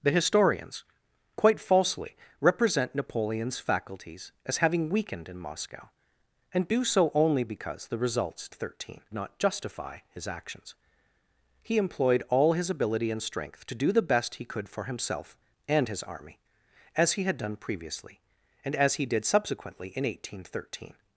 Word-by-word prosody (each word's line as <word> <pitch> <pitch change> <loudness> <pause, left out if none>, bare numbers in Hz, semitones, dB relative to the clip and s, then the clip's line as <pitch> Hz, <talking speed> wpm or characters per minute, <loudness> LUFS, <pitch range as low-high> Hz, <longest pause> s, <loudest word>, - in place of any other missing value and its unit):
The 145 - +5
historians 185 +4 +4 0.5
quite 215 0 +6
falsely 190 - +3 0.2
represent 155 - +4
Napoleon's 115 -3 -2
faculties 90 -2 -4 0.2
as 130 - +1
having 165 -1 +3
weakened 185 - -2
in 90 - -11
Moscow, 75 -4 -9 0.6
and 180 -1 +1
do 235 +6 +2
so 195 -9 +4
only 150 -3 +4
because 110 -3 -9
the 115 - -4
results 120 -8 -2
thirteen - - -10
not - - -7
justify - - -2
his - - -9
actions. - - -9 0.9
He 225 - -2
employed 135 -11 +3
all 145 +6 +6
his 180 +2 -1
ability 110 -9 0
and 110 0 -4
strength 110 - -6
to - - -8
do 140 +10 +2
the 230 +1 +5
best 120 - +1
he 120 - -10
could 105 -4 -7
for - - -7
himself 125 -3 -4 0.3
and 145 -5 +3
his 100 - -4
army, - - -13 0.6
as 165 +1 +6
he 195 - -2
had 190 0 +1
done 105 0 -6
previously 85 -7 -8 0.4
and 135 - -4
as 140 0 +4
he 145 - -1
did 115 -3 -1
subsequently 210 0 0
in - - -4
eighteen - - -6
thirteen. - - -10
140 Hz, 155 wpm, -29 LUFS, 110-180 Hz, 0.9 s, quite